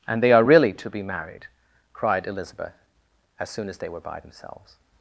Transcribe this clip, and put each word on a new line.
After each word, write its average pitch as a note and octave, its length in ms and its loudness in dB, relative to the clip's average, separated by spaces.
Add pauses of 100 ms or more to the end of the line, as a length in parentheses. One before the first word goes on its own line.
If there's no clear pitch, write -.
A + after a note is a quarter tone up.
"And A2+ 140 -2
they B2 100 4
are A2+ 120 8
really C3 340 6
to - 140 -14
be G2+ 140 -10
married!" F2+ 440 -10 (460)
cried F#2+ 340 -2
Elizabeth, F#2 480 -10 (640)
as - 100 -8
soon G2+ 200 -10
as F#2 100 -14
they E2+ 100 -10
were E2+ 120 -12
by D#2+ 200 -14
themselves. - 580 -20 (240)